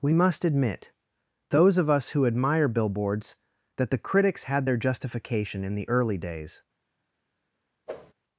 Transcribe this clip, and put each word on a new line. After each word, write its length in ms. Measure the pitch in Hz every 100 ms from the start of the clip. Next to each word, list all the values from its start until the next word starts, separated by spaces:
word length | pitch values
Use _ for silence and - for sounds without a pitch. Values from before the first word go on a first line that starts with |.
We 120 | 143
must 320 | 160 180 170
admit, 480 | 175 139 123 85 - _ _ _ _ _ _
those 280 | 151 185 180
of 140 | 151
us 200 | 143 -
who 140 | 147
admire 440 | 127 117 135 160 143
billboards, 640 | 113 110 101 101 107 - - _ _ _
that 160 | - 127
the 80 | 127
critics 460 | - 196 196 -
had 200 | - 139
their 140 | 131 120
justification 880 | 131 127 123 120 - 113 104 98
in 100 | 98
the 140 | 104 95
early 300 | 123 117 95
days. 460 | 87 80 78 - _ _ _ _ _ _ _ _ _ _ _ _ - - - _ _